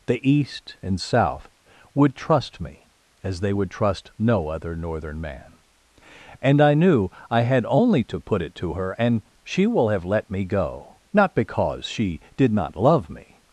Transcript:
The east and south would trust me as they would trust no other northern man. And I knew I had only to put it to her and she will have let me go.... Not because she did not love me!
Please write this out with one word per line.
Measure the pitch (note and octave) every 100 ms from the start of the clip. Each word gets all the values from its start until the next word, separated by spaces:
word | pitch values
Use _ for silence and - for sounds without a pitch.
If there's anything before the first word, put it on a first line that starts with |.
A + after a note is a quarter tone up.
| -
The | A#2+ C3
east | D3 C3+ - - -
and | G2 F#2+
south | - A#2+ F2 C2 - _ _ _ _
would | C#3 C#3+
trust | - - D3+ - -
me | D#2+ D2 _ _ _ _
as | G2 F2+
they | G2+
would | G2+ F#2+
trust | - G#2+ F#2+ - -
no | A2 A2 D#2
other | D#2+ E2+
northern | E2 E2 D#2+ D2+ D#2
man. | D#2 B1+ A#1+ _ _ _ _ _ - - - -
And | D3 C#3+
I | D3
knew | D3 F#3 C3+ F#2+ - -
I | A#2
had | A#2+ C3
only | A2+ C3+ A#3+ E3
to | G#2 F#2+
put | - G#2
it | D#2+
to | - E2+
her | E2 F#2
and | G2 A#2+ A2+ _ _
she | - - G3+
will | A3 A2+
have | G2+
let | F2 G#2+ -
me | G2
go.... | F#2 G2+ D2+ C2 - - _
Not | G3+ F#3+
because | - A2+ - E2 -
she | - - G2+ D#2+ - -
did | C3
not | G#2+ D2
love | D#2 B2 E3 D#2+
me! | - - _ _